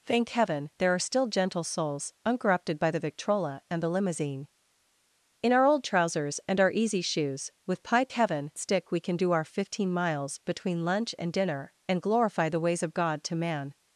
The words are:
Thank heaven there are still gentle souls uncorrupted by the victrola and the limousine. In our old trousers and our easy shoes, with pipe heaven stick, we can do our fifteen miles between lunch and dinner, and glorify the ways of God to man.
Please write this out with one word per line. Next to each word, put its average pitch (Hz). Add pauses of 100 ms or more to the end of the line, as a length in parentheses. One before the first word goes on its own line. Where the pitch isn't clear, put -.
Thank 233
heaven 165
there 180
are 180
still 262
gentle 185
souls 147 (140)
uncorrupted 196
by 165
the 160
victrola 160
and 165
the 170
limousine. 156 (960)
In 240
our 262
old 285
trousers 165
and 196
our 190
easy 208
shoes, 143 (160)
with 185
pipe 254
heaven 165
stick, -
we 170
can 175
do 180
our 160
fifteen 196
miles 160
between 170
lunch 202
and 170
dinner, 160 (120)
and 185
glorify 208
the 165
ways 170
of 165
God 160
to 170
man. 151 (220)